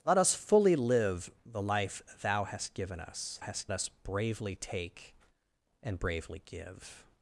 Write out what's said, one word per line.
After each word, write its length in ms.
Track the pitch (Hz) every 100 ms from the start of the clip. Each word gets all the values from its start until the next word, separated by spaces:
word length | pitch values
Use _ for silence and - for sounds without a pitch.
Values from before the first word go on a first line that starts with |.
Let 140 | 156 185
us 160 | 185
fully 420 | - - 214 202
live 540 | 160 120 123 104 90 - _
the 160 | - 110
life 400 | 101 104 98 - - -
thou 240 | 107 104
hast 280 | 98 98 -
given 260 | - 95 85
us, 400 | - - - -
hast 280 | - - -
us 180 | 95 -
bravely 680 | _ - 98 113 110 104
take 600 | 92 - 98 87 - - _ _ _ _ _ _ _
and 180 | - 90
bravely 440 | 95 82 - 87
give. 640 | - 87 87 95 - - - _